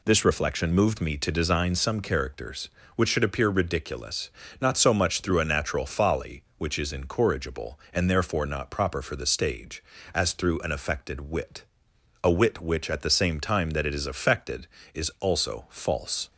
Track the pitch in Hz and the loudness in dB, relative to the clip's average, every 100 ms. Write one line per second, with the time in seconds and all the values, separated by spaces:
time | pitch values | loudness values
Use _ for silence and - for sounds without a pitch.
0 | - 110 90 78 76 - 82 90 110 107 | 4 4 4 2 -2 0 2 4 4 2
1 | 82 73 - 78 85 87 87 90 - 110 | -4 -2 -2 0 2 2 2 0 -2 -2
2 | 92 82 67 - 58 - - _ - - | -2 -2 -2 -6 -12 -10 -14 _ -10 0
3 | 113 123 110 - 107 95 82 82 - 62 | 2 4 2 2 2 4 2 -2 -4 -10
4 | 55 - - - - - 131 127 131 104 | -8 -10 -12 -16 -20 -2 0 4 4 6
5 | 87 - - 87 78 76 76 71 67 - | 2 0 2 2 2 0 0 -4 -2 2
6 | 101 69 69 69 _ _ 80 - 71 71 | 2 2 -4 -14 _ _ -4 -2 -4 -6
7 | 67 - 113 67 67 62 57 - - 87 | -6 2 2 2 -6 -10 -10 -12 -6 0
8 | 90 92 87 80 73 71 64 - 95 69 | 2 2 2 -2 -2 -4 -6 -2 -2 -2
9 | 67 69 64 - 73 57 - - _ - | -6 -4 -2 0 0 -2 -12 -16 _ -20
10 | - 85 90 - 87 82 80 73 - 69 | -8 -2 -2 0 0 0 -2 -4 -4 -6
11 | - 69 71 80 - - - _ _ _ | -6 -10 -6 -6 -6 -14 -20 _ _ _
12 | _ _ 90 85 113 - 82 82 - 76 | _ _ 2 4 2 0 -2 -2 -2 -4
13 | 82 - 92 78 - 104 80 76 76 71 | 0 2 2 0 0 0 0 0 -2 -4
14 | 71 - - 123 - 62 - - - - | -6 -2 0 0 -2 -10 -12 -20 -12 -8
15 | 78 - 95 85 - 55 - - - 73 | -8 -2 0 0 -2 -6 -12 -6 -2 -2
16 | 80 - - | -4 -8 -8